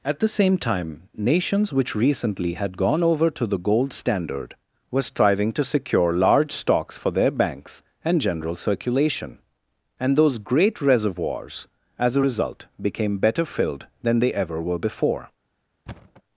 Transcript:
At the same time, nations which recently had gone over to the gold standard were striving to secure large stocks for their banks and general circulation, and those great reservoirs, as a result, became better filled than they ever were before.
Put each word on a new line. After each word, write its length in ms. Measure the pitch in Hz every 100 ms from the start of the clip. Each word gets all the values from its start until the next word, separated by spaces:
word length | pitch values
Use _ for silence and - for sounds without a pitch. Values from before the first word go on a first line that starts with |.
At 140 | 139 147
the 100 | 220
same 300 | - 190 190
time, 520 | 120 95 82 76 -
nations 560 | 113 107 170 - 202 208
which 220 | 135 131
recently 600 | 107 127 139 110 95 87
had 220 | 82 101
gone 280 | 92 98 156
over 260 | 170 156 165
to 160 | -
the 140 | 110 95
gold 340 | 98 110 135
standard 600 | - - 98 82 69 64 - _ _ _
were 140 | 131
striving 500 | 131 - 104 98 104
to 100 | 113
secure 540 | 131 143 - 101 87 87
large 340 | 95 123 156
stocks 460 | - - 87 - -
for 140 | 95
their 180 | 87 123
banks 540 | 139 95 67 - - _ _
and 160 | 160 175
general 360 | 104 82 80
circulation, 800 | 87 - 101 127 127 151 - 69 58 _ _ _ _ _ _
and 180 | 131 139
those 220 | 156 120
great 420 | 101 135 202 -
reservoirs, 840 | 139 123 107 90 78 60 57 - - _ _ -
as 180 | 123 135
a 60 |
result, 460 | 139 107 67 - - -
became 380 | 98 - 107 98
better 260 | 110 113
filled 420 | 165 - 87 71 - _
than 200 | 117 117
they 120 | 123
ever 300 | 101 85 82
were 160 | 85 87
before. 540 | 107 - 143 73 - _ _ _ _ _ - - - - _